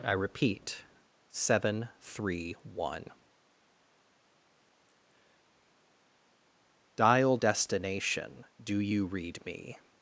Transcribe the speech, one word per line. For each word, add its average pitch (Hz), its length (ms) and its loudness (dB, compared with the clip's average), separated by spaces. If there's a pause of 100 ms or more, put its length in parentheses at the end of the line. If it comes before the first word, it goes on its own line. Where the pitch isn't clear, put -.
I - 100 0
repeat, - 680 -2 (460)
seven 110 600 0 (100)
three 85 640 -6
one. 85 420 -8 (4000)
Dial 123 420 6
destination. 101 1120 -2 (160)
Do 104 180 -2
you 101 260 0
read 87 380 -8
me?" 87 340 -12 (240)